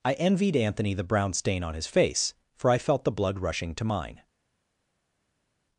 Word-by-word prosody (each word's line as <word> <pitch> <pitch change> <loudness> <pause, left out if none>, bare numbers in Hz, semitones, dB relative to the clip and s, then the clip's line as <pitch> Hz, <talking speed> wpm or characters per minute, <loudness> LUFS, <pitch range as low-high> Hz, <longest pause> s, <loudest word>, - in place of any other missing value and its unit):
I 125 - +2
envied 190 +5 +2
Anthony 105 -2 0
the - - -3
brown 100 0 0
stain 90 0 -1
on 80 -2 -6
his 80 - -5
face, - - +3 0.2
for 125 - +3
I 120 - +4
felt 135 -2 +1
the - - +1
blood 100 -1 -2
rushing 90 -3 -4
to - - -6
mine. 105 -10 -4
105 Hz, 175 wpm, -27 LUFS, 95-125 Hz, 0.2 s, I